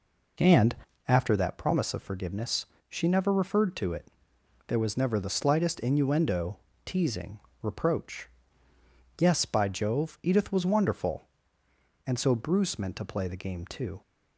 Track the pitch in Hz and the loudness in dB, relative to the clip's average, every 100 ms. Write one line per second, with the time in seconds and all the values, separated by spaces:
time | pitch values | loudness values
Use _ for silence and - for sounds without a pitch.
0 | _ _ _ - 180 156 110 - - _ | _ _ _ 2 6 8 6 2 -16 _
1 | - 127 - 101 90 - - 170 - 87 | 2 4 4 2 2 -2 0 0 0 -6
2 | - 95 92 98 117 - - _ _ - | -6 -6 -4 -6 -4 -6 -8 _ _ -2
3 | 170 185 190 196 185 208 214 - 92 82 | 2 2 2 0 2 2 0 0 -4 -4
4 | - _ _ _ _ _ - 120 110 127 | -8 _ _ _ _ _ -4 0 0 0
5 | 131 110 92 - 143 156 170 - 120 143 | 0 0 -2 0 2 2 0 -2 0 0
6 | 135 147 147 90 85 95 _ _ - 185 | 2 2 0 0 -2 -8 _ _ -6 -2
7 | 160 98 90 104 _ _ 107 - 165 147 | -2 -4 -10 -14 _ _ -6 -2 -2 -2
8 | - - - _ _ _ _ _ - - | -6 -18 -18 _ _ _ _ _ -20 -20
9 | _ - 175 165 - 110 101 95 107 123 | _ 0 2 2 0 0 0 0 -2 -2
10 | 160 - 175 190 - 190 175 214 190 - | -4 -6 0 0 0 -2 0 0 0 0
11 | 87 - _ _ _ _ _ _ _ _ | -4 -6 _ _ _ _ _ _ _ _
12 | - 123 139 120 127 190 190 - 95 - | -6 -2 0 0 0 0 0 -4 -6 -6
13 | 101 101 92 92 95 90 87 - 120 85 | -6 -4 -4 -6 -6 -8 -10 -8 -8 -8
14 | _ _ _ | _ _ _